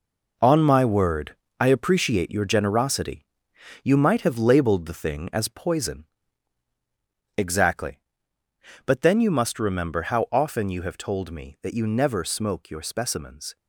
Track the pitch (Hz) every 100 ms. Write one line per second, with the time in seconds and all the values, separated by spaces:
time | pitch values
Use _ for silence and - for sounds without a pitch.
0 | _ _ _ _ - 156 156 135 127 101
1 | 90 78 73 - _ _ 123 135 - 185
2 | - 104 85 104 98 107 101 110 139 -
3 | 85 - _ _ _ _ - - - 139
4 | 147 233 180 117 113 143 123 95 82 85
5 | 80 73 85 107 - - 180 165 95 69
6 | 78 _ _ _ _ _ _ _ _ _
7 | _ _ _ - 90 92 87 - 73 69
8 | _ _ _ _ _ _ - - - 135
9 | 165 214 226 143 117 - 107 92 85 80
10 | 82 120 - 123 151 120 98 90 87 -
11 | - 98 85 82 69 - 95 117 110 113
12 | 143 104 82 - 107 90 - 78 - -
13 | 123 85 67 69 - -